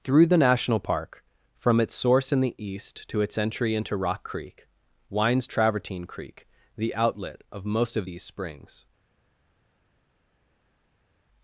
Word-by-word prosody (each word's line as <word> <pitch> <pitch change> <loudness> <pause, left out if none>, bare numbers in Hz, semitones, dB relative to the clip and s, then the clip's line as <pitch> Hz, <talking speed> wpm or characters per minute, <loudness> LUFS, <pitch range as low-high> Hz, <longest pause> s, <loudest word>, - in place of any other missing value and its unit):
Through 150 +5 +7
the 180 +1 +6
national 125 -5 +4
park, - - -4 0.3
from 115 -1 +3
its 115 - 0
source 130 +2 +3
in 135 -2 +4
the 130 -2 0
east 100 -1 -8
to 105 - -2
its 105 +1 -1
entry 110 +1 0
into 110 -2 -2
Rock 95 - -2
Creek, - - -10 0.4
winds 115 +5 +2
Travertine 105 -6 0
Creek, - - -14 0.3
the 110 +1 -2
outlet 115 +1 -1
of 100 0 -11
most 115 +2 0
of 95 -4 -2
these 90 -1 -9
springs. 80 -8 -10
110 Hz, 135 wpm, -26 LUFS, 105-125 Hz, 0.4 s, Through